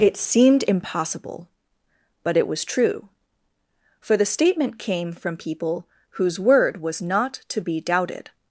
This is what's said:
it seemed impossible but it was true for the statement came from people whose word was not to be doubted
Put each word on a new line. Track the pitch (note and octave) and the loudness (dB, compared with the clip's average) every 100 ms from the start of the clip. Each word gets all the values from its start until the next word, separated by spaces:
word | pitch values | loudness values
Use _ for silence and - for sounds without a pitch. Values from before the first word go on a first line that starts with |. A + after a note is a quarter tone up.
it | G3+ - | 2 0
seemed | - A3+ B3+ C4+ | 0 6 6 6
impossible | - F#3 - F3 D#3+ - - - F3 _ _ _ _ _ _ _ | 2 0 -2 -6 -6 -8 -10 -14 -16 _ _ _ _ _ _ _
but | E3+ | 0
it | E3 - | 0 0
was | D#3 | -4
true | - - A3+ - G3+ _ _ _ _ _ _ _ _ _ | -4 2 2 0 -12 _ _ _ _ _ _ _ _ _
for | - G#3+ | -2 0
the | |
statement | G3+ - E4 F4+ B3+ - | 0 2 2 2 -4 -4
came | - F3 E3+ | -6 -4 -6
from | E3 F3 E3 | -6 -8 -8
people | E3 D#3 E3 F3 - _ _ - | -8 -6 -4 -6 -8 _ _ -2
whose | F#3 E3+ | -2 0
word | G3 C4+ D#3 F3 | 4 4 4 -2
was | D#3+ D#3+ | -8 -6
not | F3 G3 C4 - _ | -2 -2 -2 -8 _
to | A3 | -6
be | E3+ D#3+ | -4 -6
doubted | E3+ F3+ F3 - - _ _ | -2 -2 -2 -8 -16 _ _